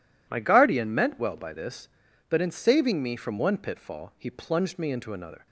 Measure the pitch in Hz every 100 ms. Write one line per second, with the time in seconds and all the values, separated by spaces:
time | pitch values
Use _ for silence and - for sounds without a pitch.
0 | _ _ _ 117 107 214 277 131 110 117
1 | 254 180 113 82 82 78 101 - - _
2 | _ _ _ 160 180 - - 294 254 175
3 | 127 120 - 104 156 202 - 90 - 78
4 | 82 _ 123 - - 165 185 - 160 123
5 | 113 98 85 - -